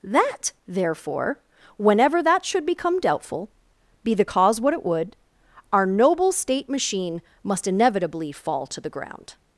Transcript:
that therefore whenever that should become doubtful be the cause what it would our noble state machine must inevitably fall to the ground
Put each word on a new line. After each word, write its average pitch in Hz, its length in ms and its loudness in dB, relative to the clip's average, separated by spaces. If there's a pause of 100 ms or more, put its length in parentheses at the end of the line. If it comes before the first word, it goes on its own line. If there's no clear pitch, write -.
that 339 500 -2 (140)
therefore 165 720 -4 (380)
whenever 240 460 4
that 339 200 2
should 349 220 -2
become 349 340 -2
doubtful 196 500 -4 (540)
be 226 100 0
the 196 120 2
cause 202 380 2
what 277 120 2
it - 120 -8
would 170 320 -4 (560)
our 196 120 4
noble 302 460 4
state 277 380 -4
machine 185 520 -6 (220)
must 196 240 -4
inevitably 185 640 0
fall 139 360 -6
to - 140 -12
the 151 80 -10
ground - 460 -14 (220)